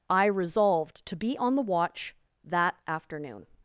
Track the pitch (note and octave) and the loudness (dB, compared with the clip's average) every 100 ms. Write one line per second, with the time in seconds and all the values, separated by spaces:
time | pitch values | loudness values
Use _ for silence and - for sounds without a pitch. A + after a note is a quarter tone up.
0 | _ F#3 G#3 G3 E3+ A3 G#3 E3+ D#3 - | _ 2 4 2 0 2 4 2 -2 -10
1 | - E3+ A3+ C#4 B3 C4+ A3+ E3+ E3+ - | -12 -4 -4 0 0 0 0 0 0 -4
2 | - - _ _ - F3 F3 - - D#3+ | -12 -14 _ _ -4 0 0 -2 -6 -6
3 | _ D#3 C#3+ G#2 - - | _ -10 -10 -12 -16 -20